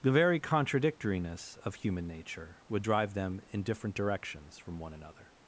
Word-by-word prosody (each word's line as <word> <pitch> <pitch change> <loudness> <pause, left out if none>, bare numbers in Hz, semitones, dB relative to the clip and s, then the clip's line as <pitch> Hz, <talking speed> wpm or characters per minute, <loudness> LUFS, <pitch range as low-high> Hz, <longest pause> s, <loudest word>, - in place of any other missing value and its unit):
The 130 - +6
very 165 +4 +7
contradictoriness 135 - +1
of - - -6
human 90 -4 -2
nature 80 0 -11
would 105 -3 -1
drive 105 -1 +2
them 95 -1 -3
in 100 -4 -3
different 110 -2 -3
directions 95 -7 -3
from 85 -1 -11
one 80 -1 -10
another. 75 0 -18
100 Hz, 165 wpm, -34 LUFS, 85-110 Hz, -, very